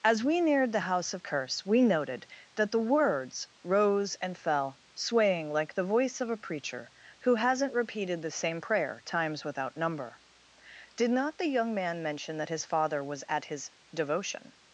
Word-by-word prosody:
As 220 Hz, +1 st, +5 dB
we 320 Hz, +6 st, +3 dB
neared 280 Hz, -7 st, +4 dB
the 215 Hz, -, +2 dB
house 180 Hz, -1 st, 0 dB
of 190 Hz, -, -7 dB
Kerse 135 Hz, -6 st, -2 dB
we 225 Hz, +6 st, +5 dB
noted 150 Hz, -, +2 dB, 0.3 s
that 215 Hz, -1 st, +2 dB
the 230 Hz, -, +3 dB
words 225 Hz, -, +2 dB, 0.2 s
rose 200 Hz, +2 st, +3 dB
and 180 Hz, -1 st, -4 dB
fell, 140 Hz, -5 st, -1 dB, 0.2 s
swaying 190 Hz, -9 st, +2 dB
like 155 Hz, 0 st, -1 dB
the 190 Hz, -, 0 dB
voice 245 Hz, +7 st, +1 dB
of 250 Hz, -, -2 dB
a 230 Hz, -, -1 dB
preacher 160 Hz, -9 st, -7 dB, 0.3 s
who 250 Hz, -1 st, +4 dB
hasn't 260 Hz, +4 st, +2 dB
repeated 205 Hz, -7 st, -2 dB
the 160 Hz, -1 st, -5 dB
same 165 Hz, +1 st, -2 dB
prayer 215 Hz, +3 st, -1 dB
times 160 Hz, -4 st, -1 dB
without 140 Hz, -3 st, -5 dB
number. 165 Hz, 0 st, -4 dB, 0.8 s
'Did 240 Hz, +1 st, +3 dB
not 265 Hz, +6 st, +1 dB
the 365 Hz, -, 0 dB
young 230 Hz, -5 st, +1 dB
man 170 Hz, -4 st, -2 dB
mention 155 Hz, +1 st, -5 dB
that 155 Hz, +1 st, -4 dB
his 160 Hz, -1 st, -2 dB
father 155 Hz, -3 st, 0 dB
was 145 Hz, 0 st, -8 dB
at 150 Hz, -2 st, -1 dB
his 145 Hz, -3 st, -8 dB, 0.2 s
devotion? 160 Hz, +4 st, -3 dB
185 Hz, 180 wpm, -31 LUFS, 155-230 Hz, 0.8 s, As